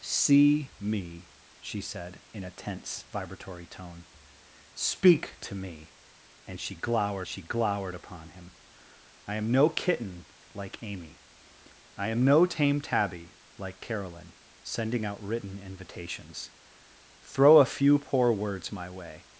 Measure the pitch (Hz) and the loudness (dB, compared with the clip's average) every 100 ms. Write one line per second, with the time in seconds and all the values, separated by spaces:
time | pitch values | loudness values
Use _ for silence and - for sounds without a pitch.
0 | - - - 139 147 147 135 - 101 107 | -4 -2 6 8 8 4 -2 -4 -2 -2
1 | 85 85 90 - - - - 107 - 98 | -4 -12 -16 -20 -20 -18 -8 -8 -8 -10
2 | 87 90 - 104 92 - - 95 - - | -10 -14 -14 -10 -10 -8 -8 -8 -8 -12
3 | - 104 92 95 - 87 85 - 90 87 | -8 -8 -8 -10 -10 -12 -12 -14 -14 -14
4 | 82 - - - - - - - - - | -18 -20 -20 -20 -20 -20 -20 -6 -6 6
5 | 185 165 - - - 98 95 78 78 - | 8 8 2 -12 -10 -8 -8 -12 -18 -20
6 | - - - - - 92 - - 120 117 | -20 -20 -20 -20 -12 -10 -10 -6 0 0
7 | 101 98 90 - 80 117 110 101 95 90 | 2 -2 -6 -10 -6 0 0 0 -4 -8
8 | - 85 82 - 87 - - - - - | -12 -14 -14 -16 -18 -20 -20 -20 -20 -20
9 | - - - 107 110 127 156 - - 175 | -20 -16 -8 -4 2 4 4 2 0 -2
10 | 104 87 - - - 104 98 - 107 98 | -4 -10 -16 -20 -16 -10 -10 -10 -10 -10
11 | 80 78 - - - - - - - - | -10 -18 -20 -20 -20 -20 -20 -20 -20 -6
12 | 101 113 131 147 175 - 143 143 - 117 | -2 2 6 6 6 2 2 2 0 0
13 | 101 90 85 - - - 95 - - 110 | 0 -4 -14 -20 -20 -10 -10 -10 -6 -6
14 | 92 85 85 - - - - - 110 117 | -6 -10 -18 -20 -20 -18 -10 -4 -2 -2
15 | 107 101 101 117 101 98 95 92 90 - | -2 -4 -4 -4 -4 -10 -12 -12 -12 -12
16 | 87 - 78 80 - - - - - - | -10 -10 -12 -14 -14 -18 -20 -20 -20 -20
17 | - - - - 139 160 135 - 143 143 | -20 -20 -10 6 10 10 8 4 4 4
18 | - 131 123 104 104 98 - 98 90 92 | 2 2 2 2 0 -4 -6 -8 -8 -10
19 | 85 80 - | -12 -14 -18